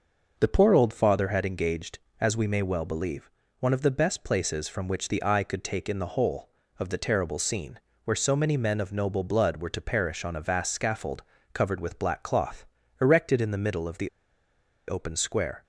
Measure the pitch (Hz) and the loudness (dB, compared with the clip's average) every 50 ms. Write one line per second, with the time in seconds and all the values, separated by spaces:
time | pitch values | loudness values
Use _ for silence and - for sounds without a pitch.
0 | _ _ _ _ _ _ _ _ - - - - 196 220 208 143 120 110 - - | _ _ _ _ _ _ _ _ 0 2 6 6 6 8 8 6 6 4 2 4
1 | 117 104 98 98 98 95 104 98 92 95 92 87 87 82 82 80 80 - - - | 4 4 6 4 2 0 0 0 0 -2 -2 0 0 0 0 -2 -6 -12 -16 -18
2 | _ _ _ _ 113 110 110 113 110 104 104 101 98 92 92 82 80 - 82 80 | _ _ _ _ 0 0 2 0 0 0 0 0 0 0 0 -2 -2 -2 -2 -2
3 | 92 90 73 69 - _ _ _ _ _ _ _ - 127 135 131 139 143 131 - | -2 -4 -4 -6 -10 _ _ _ _ _ _ _ 0 0 0 2 2 0 2 2
4 | 156 185 - - _ - 113 95 87 - 80 78 78 - - 104 92 92 95 90 | 0 0 0 -6 _ -2 -2 0 0 -2 -4 -4 -6 -6 -6 -6 -2 -2 -2 -4
5 | - - - - - 101 104 101 98 - - 92 - - - 95 - - 101 98 | -2 -2 -2 -2 0 2 2 2 0 -2 -6 -6 -4 -4 -6 -4 -4 -4 -4 -4
6 | 90 87 - 135 123 95 71 69 - _ _ _ _ _ _ - 98 92 95 - | -4 -4 0 0 0 0 0 -4 -10 _ _ _ _ _ _ -10 -6 -6 -4 -6
7 | - - 113 98 90 78 78 76 - - 117 101 76 - - - _ _ _ _ | -2 0 0 0 0 -2 -4 -4 -4 -4 -4 -6 -8 -10 -14 -20 _ _ _ _
8 | _ - 107 - - - 139 143 156 151 151 135 117 107 107 107 101 92 101 101 | _ -4 -2 0 2 0 2 2 2 0 0 0 0 0 0 0 -2 -2 -2 -2
9 | 101 101 98 98 92 92 101 110 107 87 78 78 85 82 - - - - - 110 | -2 0 0 -2 -2 0 2 2 2 2 0 -2 -6 -6 -6 -6 -4 -2 0 0
10 | 92 78 78 - - 87 85 78 78 - 90 90 87 - - - - 113 107 - | 0 -2 -4 -6 -8 -6 -6 -6 -2 -2 -2 -2 -2 -4 -4 -2 -2 -4 -4 -4
11 | - 78 67 - - _ _ _ _ _ _ - 107 95 98 - 85 85 - - | -6 -8 -8 -8 -12 _ _ _ _ _ _ -2 0 0 0 -4 -4 -8 -6 -2
12 | 95 90 80 - _ - - 110 76 - - - - - _ _ _ _ _ _ | -2 -2 -2 -4 _ -2 0 0 0 -2 -8 -16 -20 -20 _ _ _ _ _ _
13 | 131 131 160 165 - - 139 117 113 107 104 98 101 107 - 85 82 85 101 - | 4 6 6 6 6 2 2 2 2 -2 -2 -2 -2 -2 -2 -2 -4 -4 -4 -4
14 | 104 - _ _ _ _ _ _ _ _ _ _ _ _ _ _ _ - 95 92 | -6 -6 _ _ _ _ _ _ _ _ _ _ _ _ _ _ _ -6 -6 -6
15 | - 82 80 - - - - 110 87 67 - - _ | -4 -6 -4 -4 -4 -2 0 -2 -2 -2 -4 -10 _